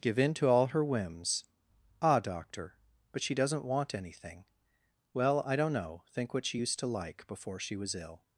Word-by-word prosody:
Give 120 Hz, +1 st, +1 dB
in 140 Hz, +4 st, +5 dB
to 150 Hz, -3 st, +3 dB
all 125 Hz, +1 st, +7 dB
her 155 Hz, +4 st, +2 dB
whims." 90 Hz, -, -1 dB, 0.6 s
"Ah, -, -, +7 dB
doctor, -, -, -9 dB, 0.3 s
but -, -, -5 dB
she 140 Hz, -, 0 dB
doesn't 140 Hz, +2 st, +1 dB
want 140 Hz, +3 st, -1 dB
anything!" 90 Hz, -2 st, -10 dB, 0.7 s
"Well, 140 Hz, +3 st, +3 dB
I 135 Hz, 0 st, +1 dB
don't 150 Hz, +2 st, +2 dB
know... 85 Hz, -, -5 dB
think 125 Hz, -1 st, -5 dB
what 130 Hz, -1 st, -2 dB
she 120 Hz, -, -1 dB
used 120 Hz, 0 st, 0 dB
to 130 Hz, -, -2 dB
like 95 Hz, -10 st, -6 dB
before 95 Hz, -, -9 dB
she 105 Hz, -, -5 dB
was 100 Hz, -1 st, -3 dB
ill. 80 Hz, -1 st, -12 dB
125 Hz, 195 wpm, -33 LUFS, 95-135 Hz, 0.7 s, all